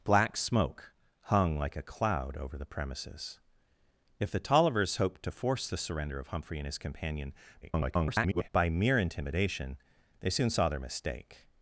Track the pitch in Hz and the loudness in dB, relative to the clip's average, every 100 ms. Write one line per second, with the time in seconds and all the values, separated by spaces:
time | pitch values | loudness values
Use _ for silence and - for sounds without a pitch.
0 | - 101 110 - - 117 71 - - _ | 6 6 6 0 2 2 2 -2 -20 _
1 | _ _ - 104 87 73 71 - - - | _ _ 2 4 4 2 -2 -4 -10 -2
2 | 110 80 67 73 65 67 69 - 69 65 | 0 0 -2 -6 -8 -8 -8 -6 -6 -6
3 | - - - - _ _ _ _ _ _ | -10 -12 -12 -14 _ _ _ _ _ _
4 | _ _ 107 95 - 139 170 110 95 - | _ _ -2 -2 4 6 6 4 0 2
5 | 95 - - - 123 131 - 92 - 78 | 0 0 -10 -4 -2 -2 -4 -6 -4 -4
6 | 73 69 67 85 - 78 71 - 80 67 | -4 -6 -6 -8 -6 -6 -6 -6 -8 -6
7 | 80 76 69 - - - - 80 71 87 | -4 -4 -6 -12 -20 -20 -4 -2 0 2
8 | 85 - 95 90 - 92 85 82 110 131 | 2 2 0 0 0 2 2 2 4 4
9 | 87 - 69 80 98 - 65 65 _ _ | 2 -2 -4 0 0 -2 -8 -10 _ _
10 | _ _ 92 - 120 - 82 71 65 - | _ _ -2 0 0 2 2 0 -6 -6
11 | - 60 - - _ _ | -6 -6 -12 -20 _ _